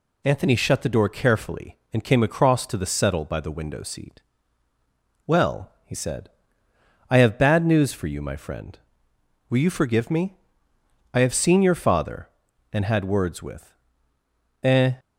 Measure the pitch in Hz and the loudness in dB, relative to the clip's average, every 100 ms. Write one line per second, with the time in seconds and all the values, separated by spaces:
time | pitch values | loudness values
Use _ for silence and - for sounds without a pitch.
0 | _ _ 135 143 - 120 - 139 131 113 | _ _ -2 0 2 2 2 0 2 0
1 | 101 - 131 110 - 80 - _ _ 117 | 0 0 0 0 -2 -12 -14 _ _ -8
2 | - 127 110 - 139 127 - 104 90 - | 0 2 2 2 2 2 -2 -6 -4 0
3 | 107 87 73 80 80 78 78 62 - - | 0 0 -4 -6 -6 -8 -10 -10 -12 -14
4 | - _ _ _ _ _ _ _ _ _ | -16 _ _ _ _ _ _ _ _ _
5 | _ _ - 170 101 55 - _ _ - | _ _ -2 0 0 -4 -16 _ _ -10
6 | - 64 - _ _ _ _ _ _ _ | -8 -10 -12 _ _ _ _ _ _ _
7 | _ 127 120 107 139 165 165 160 139 - | _ 4 4 4 2 4 4 4 2 -2
8 | 80 73 71 69 - 62 52 - _ _ | -8 -6 -8 -10 -10 -12 -12 -20 _ _
9 | _ _ _ _ _ 120 170 - 139 113 | _ _ _ _ _ 0 0 -2 -2 -2
10 | 113 160 190 _ _ _ _ _ _ _ | -2 -4 -4 _ _ _ _ _ _ _
11 | _ 123 127 - - 185 190 175 - 87 | _ 0 0 0 2 4 4 2 2 2
12 | 73 - - _ _ _ _ 107 98 110 | -2 -12 -18 _ _ _ _ -4 -2 -2
13 | 95 101 90 - 71 53 _ _ _ _ | 0 -2 -2 -6 -14 -16 _ _ _ _
14 | _ _ _ _ _ _ 131 131 127 127 | _ _ _ _ _ _ 2 4 2 -2
15 | _ | _